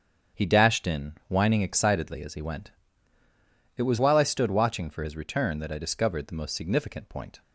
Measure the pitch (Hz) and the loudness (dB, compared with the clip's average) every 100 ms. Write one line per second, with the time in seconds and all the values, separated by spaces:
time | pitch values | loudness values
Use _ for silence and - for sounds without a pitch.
0 | _ _ _ - 95 104 113 - 92 76 | _ _ _ -4 4 6 6 4 -2 -4
1 | 73 - _ 92 104 110 95 - 107 95 | -6 -12 _ 2 4 2 0 0 2 0
2 | 78 71 73 - 78 78 - _ _ _ | -2 -8 -10 -8 -8 -8 -12 _ _ _
3 | _ _ _ _ _ _ _ - 123 113 | _ _ _ _ _ _ _ -4 0 4
4 | 135 151 135 - 113 95 113 - 80 - | 4 4 4 0 2 2 2 0 -6 -6
5 | 78 76 76 139 117 76 78 76 - - | -6 -6 -6 -2 -2 -2 -6 -6 -6 -2
6 | 110 82 71 80 76 - 82 131 - 76 | -2 -2 -6 -8 -6 -8 -2 -2 -2 -12
7 | - 69 52 - _ | -12 -12 -12 -18 _